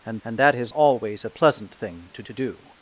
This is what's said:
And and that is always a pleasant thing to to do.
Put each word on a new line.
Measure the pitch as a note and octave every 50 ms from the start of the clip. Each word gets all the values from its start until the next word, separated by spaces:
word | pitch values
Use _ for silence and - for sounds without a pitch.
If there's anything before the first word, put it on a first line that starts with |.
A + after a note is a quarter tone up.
| _
And | A2+ A2+ A2 _
and | A#2 A2+
that | A2 C3+ D3 C3+
is | B2 A#2+ A2
always | - D3+ D3+ D3 C3 A2+ A2+ G#2+ G#2 G2+
a | - A2
pleasant | - - E3 D3+ - - G#2+ F#2
thing | - - A2+ G2 E2+ E2+ F2 F2
to | - - G#2
to | -
do. | A#2 A#2+ C3+ A#2 F2 - _ - - _